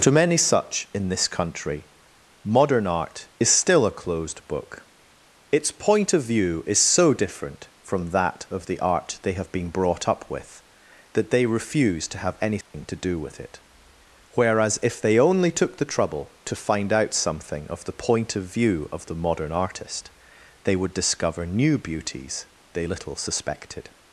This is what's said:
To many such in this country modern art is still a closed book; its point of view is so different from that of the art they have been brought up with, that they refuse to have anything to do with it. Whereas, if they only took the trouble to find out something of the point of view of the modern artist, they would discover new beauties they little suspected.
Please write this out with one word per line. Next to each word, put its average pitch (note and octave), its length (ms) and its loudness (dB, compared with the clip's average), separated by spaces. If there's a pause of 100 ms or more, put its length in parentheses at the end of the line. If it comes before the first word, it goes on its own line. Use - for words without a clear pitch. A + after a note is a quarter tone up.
To C#3 100 6
many E3+ 240 4
such - 600 0
in G2 140 -2
this - 180 0
country D2+ 580 -4 (580)
modern A#2+ 440 4
art E2+ 400 -2 (120)
is A2+ 120 4
still D#3+ 340 4
a F#2 60 2
closed E2 560 -6
book; - 400 -10 (640)
its - 200 2
point G#3 400 2
of D#3+ 120 4
view G2 420 0
is G2+ 140 2
so D#3 340 4
different - 560 -6 (140)
from F2+ 240 -2
that F2+ 420 0
of F#2+ 160 -6
the F#2 140 -4
art - 420 -2
they G2 120 -2
have F#2 180 -6
been F2 180 -4
brought F2+ 380 0
up - 200 -2
with, - 360 -12 (500)
that A2 160 0
they B2 160 4
refuse A2+ 640 0
to - 100 -10
have F#2 260 -4
anything G2+ 420 -6
to - 100 -8
do F2 240 -4
with C#2+ 200 -10
it. - 200 -16 (720)
Whereas, A2 500 2
if - 180 0
they A2 200 6
only F3 320 4
took - 260 0
the - 160 -4
trouble D#2 420 -2 (100)
to - 220 -6
find G2+ 240 0
out G#2+ 220 2
something D#2 540 -4
of - 180 -10
the - 180 -10
point A2+ 320 0
of G2 100 -4
view F#2+ 460 0
of - 140 -8
the E2 160 -8
modern D#2+ 300 -2
artist, - 580 -6 (540)
they G2 120 2
would F#2 200 -2
discover E2+ 500 -2
new B2 320 2
beauties - 680 -8 (260)
they E2+ 140 -2
little E2+ 320 -6
suspected. - 720 -8 (240)